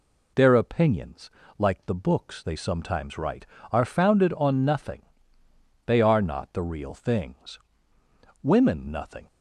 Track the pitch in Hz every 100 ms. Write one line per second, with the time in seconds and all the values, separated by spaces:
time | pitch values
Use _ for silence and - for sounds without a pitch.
0 | _ _ _ - 131 120 - - 165 87
1 | 60 - - _ - - 104 95 - 92
2 | 170 170 - - - 78 - 85 - 82
3 | 69 - 76 60 - - - 113 120 -
4 | 190 214 180 - 143 135 135 147 - 67
5 | _ _ _ _ _ _ _ _ - 120
6 | 110 110 92 71 - 95 85 80 67 -
7 | - 113 67 64 - - _ _ _ _
8 | _ _ _ _ 131 214 247 80 67 76
9 | - - - _